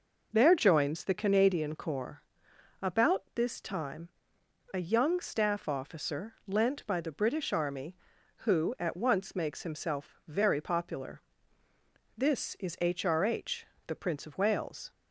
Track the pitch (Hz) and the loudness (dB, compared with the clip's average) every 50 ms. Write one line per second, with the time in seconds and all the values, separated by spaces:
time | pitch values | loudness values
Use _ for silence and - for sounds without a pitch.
0 | _ _ _ _ _ _ - 214 247 320 370 - - 208 165 151 143 143 160 - | _ _ _ _ _ _ 2 6 8 8 6 8 6 6 6 6 4 2 -2 -4
1 | - - 185 - - 202 196 196 196 196 185 165 156 147 156 - - 165 143 135 | -2 -4 -2 0 2 2 4 6 6 4 4 2 -2 -4 -6 -6 -4 -4 -4 -2
2 | 127 - 147 - _ _ _ _ _ _ - - - _ _ _ - 185 180 226 | -4 -6 -10 -14 _ _ _ _ _ _ -20 -20 -20 _ _ _ -4 -2 2 2
3 | 226 294 370 - _ _ _ - 240 240 - - - - 196 175 151 139 143 156 | 2 2 2 0 _ _ _ -2 -2 -2 -4 -10 -10 -6 -6 -4 -4 -6 -8 -10
4 | 170 170 _ _ _ _ _ _ _ _ _ _ _ - - 185 170 170 220 226 | -14 -16 _ _ _ _ _ _ _ _ _ _ _ -8 -6 -6 -2 2 2 2
5 | 254 320 359 349 - - - - 214 208 208 208 - - 143 135 131 - - 151 | 2 2 0 -2 -4 -4 -2 0 0 0 0 -2 -2 -4 -4 -4 -4 -8 -10 -8
6 | - - 151 143 196 226 - _ _ - 190 208 226 247 285 277 - - 190 170 | -6 -6 -4 -6 -6 -8 -14 _ _ -2 0 0 0 0 -2 -4 -4 -2 -2 -2
7 | 160 165 151 - 208 233 269 320 - - 214 170 151 143 139 135 135 165 - _ | -2 -6 -4 0 0 0 0 0 -2 -2 -2 0 0 -2 -4 -4 -8 -8 -10 _
8 | _ _ _ _ _ _ _ _ - 226 190 160 156 190 254 _ 180 170 - 175 | _ _ _ _ _ _ _ _ 2 2 4 4 2 0 -2 _ -2 -2 -2 0
9 | 214 262 226 190 190 - - 180 165 151 - - - 170 151 - - 175 151 139 | 0 2 0 0 -2 -4 -4 -2 -2 -2 -4 -4 -6 -6 -6 -4 -4 -4 -4 -4
10 | - - _ _ _ - 147 185 214 208 160 147 - - 175 170 175 - 175 135 | -6 -12 _ _ _ -6 -2 0 2 2 2 0 0 -2 -2 -2 -2 -4 -8 -8
11 | 131 - 147 - _ _ _ _ _ _ _ _ _ _ _ _ _ _ _ _ | -6 -10 -12 -14 _ _ _ _ _ _ _ _ _ _ _ _ _ _ _ _
12 | _ _ _ - 247 302 285 - - - - _ - 175 - - 175 175 180 - | _ _ _ 0 0 0 0 0 -4 -12 -8 _ -6 -6 -2 0 0 0 0 0
13 | - 170 160 160 180 226 226 - - - - - - _ _ _ _ - 160 - | 0 0 2 2 2 0 0 -2 -4 -8 -8 -8 -10 _ _ _ _ -8 -8 -4
14 | - 185 151 143 - 156 - - 196 220 214 143 - - - - - - _ _ | -2 -2 -2 -2 -6 -12 -4 -2 0 2 2 0 -2 -6 -10 -14 -16 -16 _ _
15 | _ _ | _ _